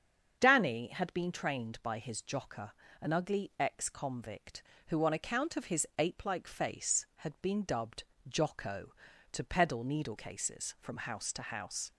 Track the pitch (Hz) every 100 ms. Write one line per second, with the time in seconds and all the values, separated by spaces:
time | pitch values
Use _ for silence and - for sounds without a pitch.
0 | _ _ _ _ 254 269 165 117 120 -
1 | 180 185 175 - 165 135 113 113 117 110
2 | 127 113 - 139 - - 101 - - -
3 | - 165 180 202 196 - 143 - - -
4 | 139 123 113 101 - - - - - 160
5 | 156 156 - 240 320 - - 160 - -
6 | 160 - 202 185 - - 131 104 - -
7 | - - 160 - 185 208 196 120 113 -
8 | - _ 135 - 151 - - 98 90 -
9 | - - - - - 185 170 120 123 151
10 | 135 107 - 95 - - - - - 113
11 | - 107 - - 123 110 92 - -